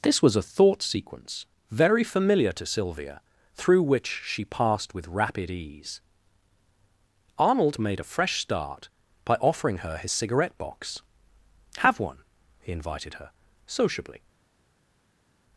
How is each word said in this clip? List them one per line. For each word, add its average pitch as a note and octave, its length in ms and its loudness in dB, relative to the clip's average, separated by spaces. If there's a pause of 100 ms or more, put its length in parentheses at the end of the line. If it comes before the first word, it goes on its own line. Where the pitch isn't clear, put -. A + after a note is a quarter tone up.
This - 200 4
was A#2 120 8
a G#2 60 2
thought G3 400 4
sequence - 640 -8 (240)
very F#3 340 4
familiar F#3+ 500 2
to - 120 -10
Sylvia, D#2 560 -6 (320)
through F3+ 300 4
which C#3 420 0
she - 180 -6
passed G#2+ 520 0
with E2+ 120 -8
rapid F#2 440 -2
ease. D2+ 500 -12 (1400)
Arnold E3+ 400 2
made G#2 220 -2
a - 100 -12
fresh - 300 -2
start D2 500 -6 (360)
by A#2 100 4
offering C3 440 0
her E2 180 -8
his A2+ 140 -8
cigarette B2 480 -2
box. - 460 -12 (760)
"Have B3+ 200 2
one," D#2+ 240 -6 (380)
he - 120 -10
invited D#2 420 -8
her, C#2+ 160 -16 (360)
sociably. - 560 -4 (1300)